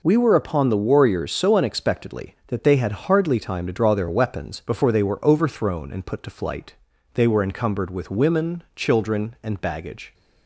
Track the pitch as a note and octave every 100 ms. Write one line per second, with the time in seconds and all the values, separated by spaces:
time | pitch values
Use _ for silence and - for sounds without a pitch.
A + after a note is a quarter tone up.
0 | D#3+ A3+ A#3+ F3 - D3+ C3+ G#2 G#2+ C#3+
1 | C3 F2+ D#2 - F#3+ G#3+ B2 - - G2+
2 | - B1 - _ _ A#2 D3 C#3+ A2+ G#2
3 | - G3 F3 A#2 - F2+ F2 F2+ A2+ G2+
4 | E2+ F2+ B2 - C#2+ - - A#2 C3 A2
5 | G2+ G2+ C#3+ D3+ D#3+ - G#2 F2 C#2+ F#2
6 | - - - - D#2+ C#2+ - _ _ _
7 | _ - A#2 G#2+ F#2+ - A#2 G2+ F2+ F2+
8 | F2 G2 D3+ E3 E3 E3+ _ - - A#2
9 | G#2+ G#2 G#2+ - A2 G2+ F2+ D#2 E2 -
10 | - _ _ _